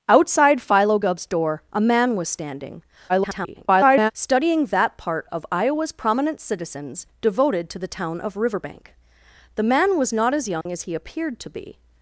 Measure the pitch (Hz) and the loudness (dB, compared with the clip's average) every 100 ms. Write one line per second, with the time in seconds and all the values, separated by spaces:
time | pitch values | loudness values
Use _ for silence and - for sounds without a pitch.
0 | - 240 339 - 285 294 - 196 208 214 | 6 6 6 4 4 4 2 2 4 2
1 | 196 180 - 170 156 156 _ - 226 240 | 0 -2 -4 -2 -2 -4 _ 0 2 2
2 | 247 214 165 - 147 139 139 170 _ _ | 2 0 -4 -8 -10 -10 -12 -16 _ _
3 | - 190 190 190 175 - - 190 262 269 | -2 0 0 -4 -10 -6 2 6 6 6
4 | 214 - - 262 330 320 233 185 226 - | 2 -2 0 0 2 0 0 0 0 -2
5 | - 160 - 170 - 175 233 302 311 - | -6 -6 -6 -10 -4 -2 0 -2 -6 -4
6 | 226 233 302 311 - 190 170 139 143 - | -2 0 -2 -4 -8 -8 -8 -10 -12 -14
7 | - _ 226 196 285 190 170 185 180 - | -16 _ -2 2 0 0 -6 -10 -10 -6
8 | 170 165 214 190 233 196 143 - - _ | -6 -4 -6 -2 -2 -2 -8 -16 -20 _
9 | _ _ _ - _ - 220 269 381 359 | _ _ _ -20 _ -2 2 2 2 2
10 | 254 220 233 294 220 160 175 175 - 165 | 0 0 0 0 -4 -6 -6 -8 -6 -8
11 | - - 320 233 156 - - - _ _ | -8 -8 -8 -8 -12 -12 -14 -20 _ _